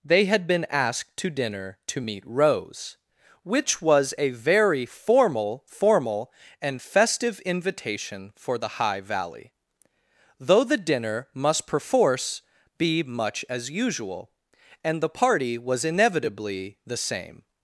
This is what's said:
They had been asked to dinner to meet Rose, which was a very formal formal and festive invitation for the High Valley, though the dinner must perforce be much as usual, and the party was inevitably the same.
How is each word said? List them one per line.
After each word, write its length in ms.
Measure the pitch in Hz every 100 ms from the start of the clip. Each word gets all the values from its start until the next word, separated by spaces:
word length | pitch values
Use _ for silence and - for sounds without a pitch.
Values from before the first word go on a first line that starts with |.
They 220 | 147 180
had 220 | 196 214 170
been 180 | 175
asked 500 | 160 143 123 127 - -
to 120 | 185
dinner 480 | 139 117 101 95 98 -
to 140 | 143
meet 240 | 110 101 -
Rose, 720 | 120 151 107 82 - - - _ _ _ _
which 380 | 175 254 269 -
was 320 | 160 143 135 -
a 120 | 143
very 560 | 123 120 202 208 143 120
formal 800 | - - 254 233 117 104 120 _
formal 680 | - 202 202 117 104 123 _ - _
and 200 | 143 127
festive 580 | - 196 226 - 240 196
invitation 920 | 185 180 180 - 117 104 - 98 98 _
for 220 | - 120
the 220 | 110 -
High 220 | 113 98
Valley, 500 | 98 98 87 58 - _ _ _ _ _ _ _ _ _
though 240 | 131 196
the 140 | 247 285
dinner 500 | 165 135 113 110 -
must 340 | 131 147 156 -
perforce 760 | 147 - 262 170 131 - - _ _ _ _
be 260 | 165 160
much 400 | 135 120 107 - -
as 200 | 123 120
usual, 600 | 170 247 147 101 90 - _ _ _ _ _ 160
and 160 | 160
the 80 | 156
party 480 | - 254 196 123 117
was 260 | 123 127
inevitably 960 | 160 175 226 165 113 101 104 98 95 _ -
the 120 | 120
same. 460 | - 104 82 80 _ _